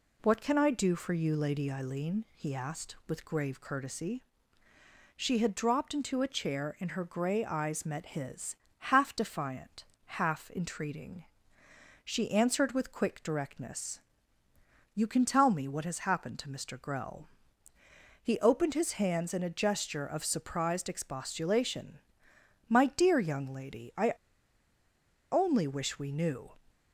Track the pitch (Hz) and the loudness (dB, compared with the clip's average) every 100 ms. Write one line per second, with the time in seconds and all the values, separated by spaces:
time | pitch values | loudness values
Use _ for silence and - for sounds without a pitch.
0 | _ _ 220 233 - 294 294 233 185 175 | _ _ 2 2 4 4 4 4 2 2
1 | - 175 160 151 147 147 139 135 131 135 | 0 0 2 2 0 0 -2 -4 -6 -4
2 | 151 208 220 _ 160 131 131 160 - - | -2 -4 -6 _ -6 -4 -6 -8 -12 -16
3 | - 160 - 156 139 131 - 139 127 - | -8 -8 -4 -2 -2 -6 -8 -6 -6 -6
4 | 165 254 _ _ _ _ _ _ - - | -6 -6 _ _ _ _ _ _ -20 -20
5 | - - - 240 233 190 233 254 302 294 | -20 -6 0 2 2 2 2 2 0 -4
6 | 262 254 269 - 165 139 147 - 180 160 | -2 0 0 -2 -2 -2 -4 -6 -6 -4
7 | - 175 180 208 - 156 151 156 160 151 | -6 -2 0 0 0 -2 -2 -4 -4 -6
8 | - 165 135 - - - _ _ - 262 | -6 -8 -8 -10 -12 -12 _ _ 4 4
9 | 269 - 220 - 139 131 - - - _ | 4 -4 -6 -4 -6 -8 -14 -20 -20 _
10 | - - 170 156 - - 170 - 151 151 | -14 -2 0 0 -6 -6 -6 -6 -8 -8
11 | - 180 - _ _ _ - - - - | -12 -14 -16 _ _ _ -20 -20 -20 -18
12 | - - 214 202 247 - 269 254 - - | -6 -4 2 4 4 4 2 2 -4 -2
13 | 196 - - 151 139 - 131 - - - | -2 -2 -4 -4 -4 -8 -10 -8 -10 -12
14 | _ _ _ _ _ _ _ _ _ - | _ _ _ _ _ _ _ _ _ -2
15 | 220 254 247 262 277 165 135 143 160 165 | 2 4 6 8 6 6 -2 -4 -4 -4
16 | - 175 - - 139 139 - 127 - 135 | -2 -2 -2 -10 -10 -10 -10 -10 -6 -6
17 | - - 151 - _ _ - _ - - | -6 -12 -18 -20 _ _ -20 _ -20 -20
18 | - - - 226 220 262 339 285 339 - | -20 -6 -2 6 6 6 2 0 -2 0
19 | 196 170 170 185 180 165 208 202 - 151 | 0 0 -2 -2 -2 0 0 0 -4 -6
20 | 143 151 - 170 - 175 165 180 - - | -4 -4 -4 -4 -4 -2 0 -2 -4 -8
21 | - 131 - - 160 220 254 - - - | -8 -8 -8 -4 2 2 2 -6 -10 -20
22 | _ _ _ _ _ _ _ 233 277 - | _ _ _ _ _ _ _ 4 4 4
23 | 359 302 165 139 135 135 135 117 120 - | 6 6 2 -2 -4 -8 -10 -12 -12 0
24 | 220 - _ _ _ _ _ _ _ _ | 0 0 _ _ _ _ _ _ _ _
25 | _ _ _ - 381 254 147 139 135 - | _ _ _ 2 4 4 2 -2 -4 -4
26 | 143 143 170 131 - - _ _ _ | -6 0 0 0 -10 -20 _ _ _